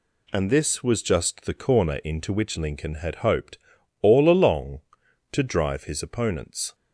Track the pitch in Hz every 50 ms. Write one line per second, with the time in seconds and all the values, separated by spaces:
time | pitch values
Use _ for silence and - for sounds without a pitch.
0 | _ _ _ _ _ _ - 101 95 95 127 156 151 - - - - 123 113 -
1 | - - 95 85 85 - - - _ - 80 _ - - 131 113 92 78 71 -
2 | - 78 78 80 - - 98 104 110 - - 87 80 76 73 71 - 80 78 78
3 | 87 82 - - - 113 90 65 - - - _ _ _ _ _ _ _ _ _
4 | - 104 117 139 147 165 175 190 180 117 82 71 67 69 69 - _ _ _ _
5 | _ _ _ _ _ _ - - 135 123 - 87 78 71 69 - - - 73 -
6 | - - - - 120 110 90 73 57 - _ - - - _ _ _ _